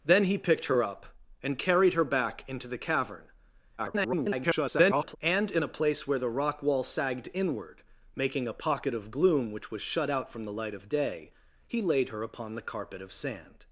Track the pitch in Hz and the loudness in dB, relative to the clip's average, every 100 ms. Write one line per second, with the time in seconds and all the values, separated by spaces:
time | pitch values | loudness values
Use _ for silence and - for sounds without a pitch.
0 | 143 190 190 196 185 156 - 131 107 98 | 6 6 6 2 2 2 4 2 2 -4
1 | - - - - 135 135 185 180 190 170 | -16 -20 -20 -8 -4 -2 2 6 6 4
2 | 143 135 113 - - 127 123 120 - 156 | 2 2 0 -4 -10 -10 -6 -6 0 0
3 | 123 87 78 - - - _ - 104 208 | -2 -8 -16 -20 -20 -20 _ -8 -4 -2
4 | 185 165 127 131 131 156 135 151 185 139 | 0 0 0 0 0 0 0 4 4 4
5 | 143 - 160 190 208 165 143 - 151 147 | -2 -4 0 0 2 0 -2 0 0 0
6 | - 135 123 117 147 - 143 135 127 - | 0 0 0 0 -2 0 0 2 0 0
7 | 135 127 117 185 190 117 82 - - - | -2 -4 -4 -2 -2 -2 -6 -16 -20 -20
8 | - - 135 139 120 - 156 139 139 117 | -14 -4 -2 0 -4 -4 -2 0 0 -4
9 | 104 123 180 151 117 107 - 107 - 165 | -4 2 4 4 0 -6 -8 -8 -4 -2
10 | 143 139 120 117 107 104 110 101 101 147 | 0 -2 -4 -8 -6 -6 -6 -8 -2 0
11 | 135 87 78 - _ _ _ 233 190 139 | 0 -4 -12 -20 _ _ _ -2 2 2
12 | 127 107 110 - 110 113 - 110 101 95 | 2 -2 -6 -8 -8 -8 -6 -8 -8 -10
13 | 95 - 139 101 78 - - | -8 -4 -4 -6 -14 -20 -20